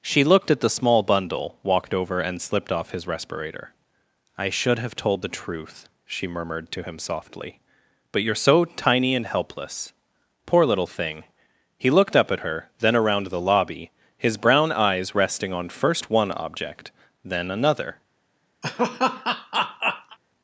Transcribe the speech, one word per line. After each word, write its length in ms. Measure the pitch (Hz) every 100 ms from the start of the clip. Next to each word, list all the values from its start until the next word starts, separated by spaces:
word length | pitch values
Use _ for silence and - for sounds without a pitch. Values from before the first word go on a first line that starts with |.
She 220 | - 147
looked 260 | 143 185 -
at 120 | 151
the 80 | 113
small 340 | - 123 117
bundle, 560 | 98 98 90 69 73 -
walked 320 | 95 92 -
over 260 | 95 90 92
and 220 | 87 90
slipped 300 | - 101 -
off 200 | 85 80
his 140 | 92
respirator. 680 | 87 80 - 80 78 - - _ _ _ _ _ _
"I 140 | - 98
should 300 | - 127 117
have 160 | 120
told 260 | - 107 95
the 80 | 92
truth," 640 | - - 82 78 - - _ _
she 200 | - 90
murmured 460 | 87 82 80 80
to 120 | -
him 180 | 90 80
softly. 580 | - 80 - - - - _ _ _ _ _
"But 100 | 101
you're 140 | 110 107
so 280 | - 160
tiny 520 | 170 - 135 123 131 127
and 100 | 110
helpless. 680 | 98 85 - 69 - - _ _ _ _ _ -
Poor 180 | 175
little 220 | 147 98 87
thing!" 380 | - 82 78 - _ _ _ _ _
He 120 | 131
looked 240 | 165 196
up 160 | 139 110
at 100 | 98
her, 300 | 87 80 - _
then 160 | 113
around 340 | 117 107 101 95
the 120 | 90
lobby, 500 | 90 101 87 80 80 _ _ _
his 220 | 120 107
brown 320 | 113 139 160
eyes 460 | 131 104 92 92 101
resting 360 | 95 - 95
on 160 | 90 87
first 420 | - 143 170 -
one 200 | 110 101
object, 640 | - 80 - 76 - - _ _ _
then 260 | 92 90 87
another. 480 | 101 143 147 - - _ _ _ _ _ _ 147 - 233 - 254 - - - - - - - 220 - _ 190 _ _